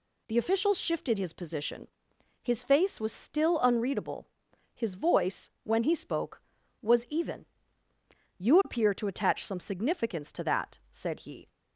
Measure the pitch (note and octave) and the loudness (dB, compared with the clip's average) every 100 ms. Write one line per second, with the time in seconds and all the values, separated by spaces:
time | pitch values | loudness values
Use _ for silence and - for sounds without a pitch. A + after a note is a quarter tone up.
0 | _ _ - A3+ A3+ F#4+ G4+ F#4+ - E4 | _ _ -2 0 2 0 2 2 0 0
1 | - G3+ F3+ - E3 D3+ - - - _ | 0 -2 -2 -6 -6 -4 -4 -8 -14 _
2 | _ _ _ _ - A#3+ - C#4+ F#4 - | _ _ _ _ -2 -2 4 4 4 -2
3 | A3 - - D4 D#4+ F4 B3+ A#3+ B3 A#3 | -4 -4 -4 0 2 4 2 2 0 -2
4 | D#3 C#3+ - _ _ _ _ _ A3 F#3 | -4 -10 -12 _ _ _ _ _ -4 0
5 | D#4 B3+ F3+ - - _ - A3 A#3+ E4+ | 2 4 2 -4 -8 _ -2 0 2 0
6 | - D#3 D3+ - _ _ _ _ G#3 A#3+ | -2 -4 -4 -10 _ _ _ _ 2 2
7 | - D#4 B3+ B2+ - _ _ _ _ _ | 2 -4 -4 -8 -12 _ _ _ _ _
8 | _ - _ _ G3 E4 - A#3+ G#3 F#3+ | _ -20 _ _ 4 4 4 2 2 2
9 | G#3 - F#3+ - - F3+ - F3+ A#3 F4 | -4 0 0 0 -4 -4 -4 -2 0 0
10 | A#3 E3 D3 - D3+ B2 - - _ - | -2 -4 -6 -4 -2 -2 -4 -14 _ -6
11 | F3 D#3 - B2 - _ _ | -6 -6 -10 -16 -18 _ _